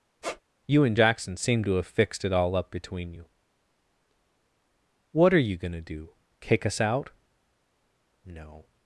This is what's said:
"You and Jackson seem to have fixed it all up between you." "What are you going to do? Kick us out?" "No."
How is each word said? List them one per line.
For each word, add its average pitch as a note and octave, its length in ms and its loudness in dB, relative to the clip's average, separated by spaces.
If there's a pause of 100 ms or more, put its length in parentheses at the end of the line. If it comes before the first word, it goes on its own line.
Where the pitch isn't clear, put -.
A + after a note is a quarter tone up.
(640)
"You D3 180 4
and A2 120 2
Jackson A2 420 2
seem A#2 280 0
to G2 120 0
have F2+ 100 -2
fixed - 380 0
it F#2+ 80 -2
all F2+ 240 2
up F2+ 140 -2
between F2 440 -10
you." E2+ 160 -18 (1800)
"What F3 220 4
are F3 60 6
you G#2 180 0
going F2 160 -6
to E2+ 80 -8
do? D#2+ 320 -12 (260)
Kick - 260 0
us - 140 -4
out?" A2+ 320 -2 (1120)
"No." D#2+ 440 -18 (200)